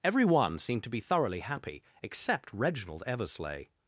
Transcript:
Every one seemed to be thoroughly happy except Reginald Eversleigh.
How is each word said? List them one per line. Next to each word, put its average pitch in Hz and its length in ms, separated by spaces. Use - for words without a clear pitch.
Every 233 220
one 127 320
seemed 120 260
to 123 60
be 117 100
thoroughly 110 440
happy 123 400
except - 520
Reginald 104 520
Eversleigh. 82 600